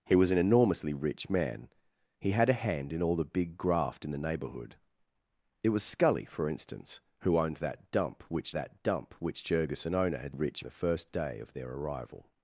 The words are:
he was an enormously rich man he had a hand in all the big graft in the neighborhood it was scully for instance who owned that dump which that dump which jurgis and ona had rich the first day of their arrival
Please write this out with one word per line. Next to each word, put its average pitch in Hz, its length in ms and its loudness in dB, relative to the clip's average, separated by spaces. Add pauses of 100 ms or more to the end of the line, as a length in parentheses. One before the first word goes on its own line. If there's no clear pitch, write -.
he 95 100 4
was 92 160 6
an 92 60 4
enormously 95 560 4
rich 71 360 -4
man 64 400 -2 (500)
he 98 120 0
had 113 180 4
a 123 120 0
hand 76 320 -4
in 82 80 -2
all 85 140 2
the 82 100 0
big 85 320 -2
graft 85 480 0
in 73 60 -6
the 71 60 -4
neighborhood 67 580 -6 (880)
it 110 60 4
was 107 140 2
scully 117 420 2
for - 240 -2
instance - 500 -8 (220)
who 85 180 4
owned 80 180 0
that - 340 -6
dump 90 380 -2
which - 240 -4
that - 340 -8
dump 95 380 -2
which 82 240 -4
jurgis 80 420 0
and 85 120 -2
ona 90 220 0
had 69 180 -8
rich 69 360 -4
the 62 80 -10
first 85 400 -2
day 69 280 -4
of 55 140 -14
their 64 160 -8
arrival 65 600 -8 (120)